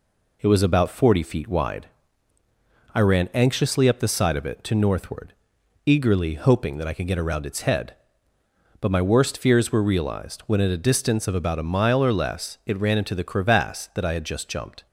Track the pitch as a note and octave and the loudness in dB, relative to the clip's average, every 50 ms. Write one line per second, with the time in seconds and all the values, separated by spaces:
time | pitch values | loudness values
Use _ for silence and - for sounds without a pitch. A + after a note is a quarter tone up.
0 | _ _ _ _ _ _ _ _ - G#2 G#2 F#2 G2 F2+ F2 F2+ F2+ - - - | _ _ _ _ _ _ _ _ 2 4 4 4 4 4 4 2 2 2 0 4
1 | C#3 A#2+ G#2 F2 D#2 - - D#2+ C#2+ A2+ F#2 E2 C#2+ A1+ G1+ G#1 - - _ _ | 4 4 4 4 0 -2 -6 -8 -6 -2 -2 -2 -2 -2 -6 -10 -12 -18 _ _
2 | _ _ _ _ _ _ _ _ _ _ _ _ _ _ _ _ _ _ - A#2 | _ _ _ _ _ _ _ _ _ _ _ _ _ _ _ _ _ _ 0 2
3 | G#2 G2 F#2+ F#2 F2+ - - B2 B2 C3 - - D3 - - - C3 B2+ A#2+ - | 4 4 4 4 2 0 0 2 2 2 2 0 -2 -2 2 2 2 2 2 2
4 | - A2 - - G#2+ E2+ D2+ D2 C#2+ C#2 A#1 _ - - A2+ G#2+ G#2 G2+ F#2+ F2 | -2 -4 0 0 0 0 0 -2 -4 -6 -10 _ -6 -2 0 2 2 2 0 0
5 | - - - - - - _ _ _ _ _ _ _ _ _ _ _ C#3+ C#3+ D3+ | -4 -8 -14 -14 -14 -18 _ _ _ _ _ _ _ _ _ _ _ 2 2 2
6 | C3+ A#2 G2+ F#2 F2 D#2+ D2+ D2+ - C3+ B2 A#2+ - D#2+ C#2 D2 D#2+ D#2+ D#2+ - | 4 2 2 2 0 -2 -4 0 4 4 4 4 2 -8 -6 -6 -6 -6 -6 -6
7 | F2+ F2 F#2+ F2 E2 D#2+ D#2 D2+ D2 - - - - C#3+ A2+ C2+ A#1+ - - _ | -4 -2 -2 -2 -2 -2 -4 -4 -6 -8 -10 -4 -2 -2 -2 -2 -4 -10 -18 _
8 | _ _ _ _ _ _ _ _ _ _ _ _ _ _ _ _ - G#2 F#2 F2+ | _ _ _ _ _ _ _ _ _ _ _ _ _ _ _ _ -2 0 0 0
9 | F2+ F#2 A2 B2+ C3+ - - - - C3 B2 A#2+ A2+ - - A2 G2+ G#2 G2 F2 | 2 4 4 2 2 0 -4 -2 2 2 4 4 2 0 0 0 0 2 0 0
10 | D2+ C2+ A1 G1+ G1+ - - - - - A2 G2+ G2 F#2+ F2+ E2 E2 B2+ C3 - | -2 -4 -8 -10 -12 -14 -16 -16 -4 -2 0 0 0 0 -2 0 0 0 0 0
11 | - - A2+ A2 - - F#2 F#2 D#2 F2 E2 D#2 D#2+ E2 F2+ F#2+ G#2+ A#2 B2 C3+ | 0 0 -2 0 -2 -4 -4 -2 -2 -2 -4 -4 -4 -2 -2 0 0 0 2 2
12 | C#3 B2+ A2+ F2 D2+ A#1+ - - - - - _ _ - G#2 F#2+ G#2 G#2 G#2+ G#2+ | 0 0 0 0 -2 -4 -4 -8 -12 -14 -14 _ _ -6 -4 -2 0 0 0 0
13 | G2 - G#2 F2+ F2 - - G2+ F2+ A2 A#2 G2+ C2 G#1+ - - - - _ G#2 | -2 -4 -6 -6 -6 -4 -4 -2 2 4 2 2 2 -2 -10 -14 -16 -10 _ -6
14 | F2+ E2 E2 E2+ D#2 - D2 C2+ - - - E2 G#1+ G1+ - - _ _ | -4 -4 -4 -4 -6 -8 -10 -10 -10 -8 -10 -10 -10 -10 -18 -20 _ _